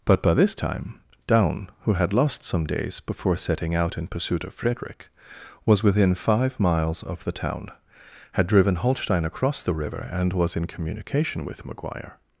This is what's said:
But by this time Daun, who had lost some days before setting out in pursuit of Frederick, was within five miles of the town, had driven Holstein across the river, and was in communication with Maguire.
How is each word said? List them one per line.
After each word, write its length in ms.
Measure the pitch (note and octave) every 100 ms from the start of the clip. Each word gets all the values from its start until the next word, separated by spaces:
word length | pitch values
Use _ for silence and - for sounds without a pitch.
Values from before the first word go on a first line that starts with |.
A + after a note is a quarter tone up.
But 180 | - F#2+
by 100 | F#2
this 220 | F2+ G3+
time 460 | - - - - - _ _ -
Daun, 420 | A#2 F2 - - _
who 120 | -
had 200 | F2+ F2
lost 300 | G#2 D3 -
some 220 | - E2+
days 340 | D#2 D2+ D2+ -
before 380 | - - G2 F2
setting 380 | - E2 E2
out 220 | E2+ E2+ -
in 100 | E2
pursuit 360 | - - E2+
of 100 | F2
Frederick, 560 | - A#2+ A#2+ - - - _ - - - -
was 180 | - G#2
within 320 | G#2 G2 F#2+
five 440 | F2+ - A2 C3 -
miles 440 | F#2+ E2 D#2+ E2
of 200 | E2 E2+
the 80 | -
town, 400 | - D#2 - - - _ - - - -
had 140 | - F2+
driven 280 | G#2 F#2+
Holstein 500 | F2 B2 C3 - F2+
across 380 | D#2+ - C3+ -
the 100 | -
river, 360 | D#2 D2+ E2 E2
and 220 | F2 F2+
was 220 | F#2 E2+
in 100 | E2+ E2+
communication 760 | - D#2+ - - C#3 D#3+ -
with 200 | C#2+ -
Maguire. 520 | - - - - - - _ _